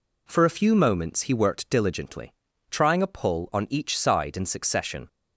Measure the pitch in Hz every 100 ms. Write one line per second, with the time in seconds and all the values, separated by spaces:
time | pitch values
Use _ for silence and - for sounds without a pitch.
0 | _ _ _ - 165 - 208 214 139 92
1 | 82 - - 123 101 - - 127 101 85
2 | 71 - 57 _ _ _ _ - 151 175
3 | 190 - 104 85 87 104 104 143 - -
4 | 135 92 73 95 95 - - 98 - 71
5 | 62 _ _